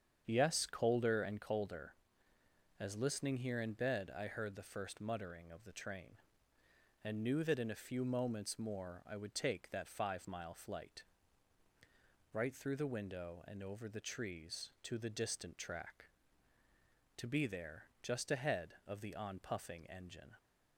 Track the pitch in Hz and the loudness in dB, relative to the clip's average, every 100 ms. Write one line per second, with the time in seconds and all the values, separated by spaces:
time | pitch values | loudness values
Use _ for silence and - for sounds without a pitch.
0 | _ _ - 113 156 - - - 117 120 | _ _ 4 6 8 6 0 4 6 8
1 | 117 110 98 104 - 107 98 87 71 - | 6 4 2 -2 2 2 2 -4 -8 -14
2 | _ _ _ _ _ _ _ - 104 107 | _ _ _ _ _ _ _ -6 -4 2
3 | 135 - 139 131 127 120 113 104 127 117 | 2 2 2 2 2 2 2 2 4 4
4 | 90 71 104 - 107 98 - - 95 - | 0 -4 -4 -2 -2 -4 -6 -6 -6 -4
5 | 107 113 92 85 85 82 101 - - 95 | -2 0 -2 -8 -12 -12 -12 -8 -4 -4
6 | 78 107 - _ _ _ _ - _ _ | -8 -18 -20 _ _ _ _ -20 _ _
7 | 107 107 113 147 160 139 113 104 - 127 | -2 2 4 4 6 4 4 -2 -2 0
8 | 127 123 123 110 98 - 110 101 90 87 | 4 4 2 2 -2 -2 -2 -2 -4 -8
9 | - 104 104 - 143 92 - 98 - - | -6 -6 -4 0 2 0 -2 -4 -4 0
10 | 104 92 - 87 82 85 - 92 - - | 0 0 -4 -6 -6 -8 -4 -6 -6 -14
11 | - _ _ _ _ _ _ _ - - | -16 _ _ _ _ _ _ _ -20 -20
12 | - _ _ - 127 127 139 135 147 117 | -20 _ _ 0 0 0 -2 2 2 0
13 | 98 92 87 87 - 101 98 104 113 104 | -2 -4 -4 -6 -8 -6 -6 -6 -6 -4
14 | - - 107 87 80 - - _ - 120 | -6 -2 -2 -2 -8 -8 -8 _ -4 -2
15 | 113 110 110 - 92 - - 85 - - | 0 0 0 0 -6 -8 -6 -4 -6 -14
16 | - _ _ _ _ _ _ _ _ _ | -20 _ _ _ _ _ _ _ _ _
17 | _ - 120 143 131 92 80 80 - _ | _ -6 0 2 2 0 -4 -10 -16 _
18 | - 123 - 139 147 101 87 - - 101 | -2 0 2 2 4 2 0 -12 -6 -4
19 | 107 90 104 95 - 113 - 85 78 92 | -4 -4 -4 -6 -2 -2 -2 -10 -10 -10
20 | 90 - - 113 _ _ _ | -10 -12 -14 -18 _ _ _